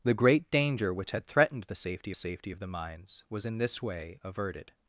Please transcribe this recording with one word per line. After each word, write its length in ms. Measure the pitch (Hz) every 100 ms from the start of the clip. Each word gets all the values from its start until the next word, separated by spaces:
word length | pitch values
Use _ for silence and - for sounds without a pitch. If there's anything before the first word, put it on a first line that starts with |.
The 120 | 123
great 340 | 110 120 151 -
danger 420 | 147 143 127 101
which 200 | 90 95
had 160 | - -
threatened 380 | - 151 127
the 100 | 101
safety 360 | 104 90 90 -
safety 360 | 92 - 87 101
of 100 | 90
the 60 | 95
mines 580 | 87 82 80 - - _
was 160 | 107
in 140 | 113 113
this 240 | 120 -
way 360 | 117 87 82 87
averted. 480 | 95 95 98 80 - _